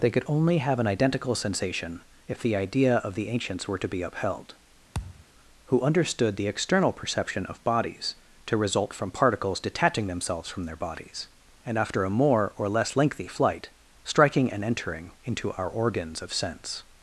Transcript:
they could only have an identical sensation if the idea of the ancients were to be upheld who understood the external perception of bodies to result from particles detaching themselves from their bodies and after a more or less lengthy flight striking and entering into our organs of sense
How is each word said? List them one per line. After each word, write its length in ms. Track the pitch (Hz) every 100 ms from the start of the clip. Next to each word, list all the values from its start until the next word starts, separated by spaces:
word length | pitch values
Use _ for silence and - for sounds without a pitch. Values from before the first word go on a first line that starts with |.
they 100 | 120
could 140 | 123
only 320 | - 151 165 175
have 220 | 131 123
an 80 | 110
identical 480 | 98 135 131 127
sensation 640 | 113 104 90 95 - 85 85 - - -
if 120 | 123
the 160 | 120
idea 420 | 101 98 131 131 117
of 160 | 107
the 160 | 98 104
ancients 380 | 120 - 92 -
were 100 | 95
to 100 | 98
be 140 | 92
upheld 540 | 85 - 101 - - - - - - - - - - - - -
who 180 | - 123
understood 540 | 131 170 147 - 117 98
the 100 | 101
external 440 | - - 190 151
perception 540 | - - - 92 -
of 180 | 92 -
bodies 520 | - 117 113 - - - - - -
to 100 | 110
result 340 | 104 101 101
from 200 | - 101
particles 480 | - 131 104 98 90
detaching 480 | - - 170 117 101
themselves 420 | 87 - 82 -
from 160 | -
their 100 | 85
bodies 520 | 78 85 76 - - - - - - -
and 100 | 110
after 260 | 107 110
a 60 | 95
more 440 | 107 143 117 101 -
or 100 | 104
less 300 | 110 - 135
lengthy 300 | 147 - 90
flight 420 | - 123 82 - - - -
striking 480 | - - 143 147 123
and 140 | 101
entering 460 | 104 117 - 80 90 -
into 280 | - 104 101
our 180 | - 90
organs 500 | 110 113 101 82 80
of 140 | 87
sense 500 | - 92 78 - - - -